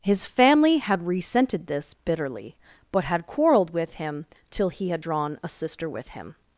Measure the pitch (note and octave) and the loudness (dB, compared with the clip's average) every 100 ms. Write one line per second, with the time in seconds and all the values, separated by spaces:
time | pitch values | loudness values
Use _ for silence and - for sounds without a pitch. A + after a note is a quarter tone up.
0 | G3 G3+ - - B3+ D4+ D#4 D#4+ G#3 F#3+ | 2 2 2 4 6 6 4 2 0 -2
1 | E3+ F3+ - A#3+ C4 E3+ E3 C#3+ - - | 0 -2 2 2 2 -2 -4 -6 -6 -6
2 | - E3 C#3 A2 A2 _ _ _ _ G3 | -4 -4 -4 -8 -14 _ _ _ _ -4
3 | C#3 F3 E3+ - D#4+ B3+ E3+ E3 E3 - | 0 -4 -4 2 4 4 4 -2 -4 -6
4 | D#3 D3 D#3 _ _ - F#3+ - F#3 E3+ | -8 -8 -12 _ _ -2 -2 -2 -4 -4
5 | E3 D3+ D3 D3+ F3 - D#3+ - E3 A2 | -4 -2 -2 -6 -4 -2 -2 -4 -6 -8
6 | - - E2 - _ | -12 -16 -16 -18 _